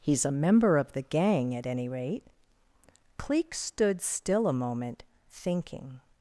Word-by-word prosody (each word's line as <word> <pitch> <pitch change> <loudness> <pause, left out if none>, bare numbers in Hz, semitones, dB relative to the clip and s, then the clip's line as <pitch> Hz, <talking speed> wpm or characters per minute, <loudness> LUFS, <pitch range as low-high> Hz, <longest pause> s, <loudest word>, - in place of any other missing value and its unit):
He's 145 -2 +2
a 140 - +1
member 180 +5 +5
of 140 - 0
the 135 - -5
gang, 150 -3 +1
at 120 +1 -7
any 125 0 -4
rate." 130 - -6 0.9
Cleek 320 +4 -1
stood 200 -5 0
still 200 +2 +1
a - - +1
moment, 120 -1 -5 0.2
thinking. 165 -7 -7
145 Hz, 145 wpm, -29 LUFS, 125-200 Hz, 0.9 s, member